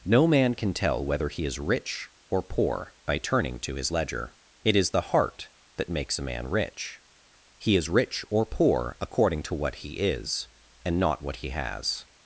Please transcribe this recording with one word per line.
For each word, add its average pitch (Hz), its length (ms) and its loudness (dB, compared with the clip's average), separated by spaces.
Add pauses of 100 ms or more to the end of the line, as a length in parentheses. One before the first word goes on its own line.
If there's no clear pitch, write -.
No 117 220 6
man 135 300 4
can 101 180 -2
tell 69 300 0
whether 71 260 0
he 80 160 -4
is 69 140 -4
rich - 500 -4 (200)
or 95 120 2
poor 78 540 -2 (100)
by 73 140 0
turning 67 400 0
to 69 160 -6
his 67 160 -4
ledger. 71 440 -4 (280)
It 107 120 4
is 95 140 6
the 90 200 0
heart - 400 0 (280)
that - 120 -2
makes 78 280 -4
a 73 60 -6
man 62 240 -6
rich. - 540 -4 (580)
He 107 160 4
is 82 140 2
rich 104 420 0
or 107 160 2
poor 69 520 2
according 87 440 0
to - 100 -6
what 73 220 -2
he - 220 -12
is, 73 500 -4 (360)
and 87 160 0
not 82 220 0
what 71 160 -6
he 71 120 -8
has. 62 560 -6 (200)